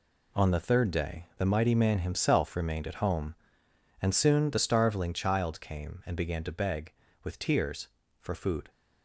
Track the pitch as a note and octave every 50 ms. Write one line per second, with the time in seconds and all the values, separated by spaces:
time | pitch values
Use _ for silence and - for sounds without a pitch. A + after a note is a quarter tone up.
0 | _ _ _ _ _ _ _ G2 G2 F#2 F2+ E2+ - - A#2+ B2 B2 G2 E2 D#2+
1 | D2 - - E2+ E2+ _ _ - F#2 F#2+ G2+ A2 A2+ A#2+ A#2 A#2 A2+ A2 G#2+ F#2+
2 | E2+ F2 F2 - - - C3 F2+ D2+ - - F2 E2+ D#2+ D#2+ D#2+ D2+ C#2+ - -
3 | G#2 G2+ F2 D#2+ D2+ D#2 D#2+ _ _ _ _ _ _ _ _ _ _ _ _ -
4 | - G2 F#2+ - - D3+ D3 D3 D3+ D3 - - - - A#2+ A2+ A2+ A2+ G#2 G2
5 | F2+ E2+ E2 - - F#2+ F#2+ F#2+ F2+ E2 D2+ - - - D#2 D2 D2+ D#2 E2 F2
6 | - F2+ F2 E2+ F2 E2 E2+ E2 D#2 - E2 - G2+ G2 D#2+ D#2 D#2 - _ _
7 | _ _ _ _ _ - - - - - D#3 A#2 D#2 C#2+ D2+ - - _ _ _
8 | _ _ _ _ _ - E2+ - - G2+ E2+ D2 - - _ _ _ _ _ _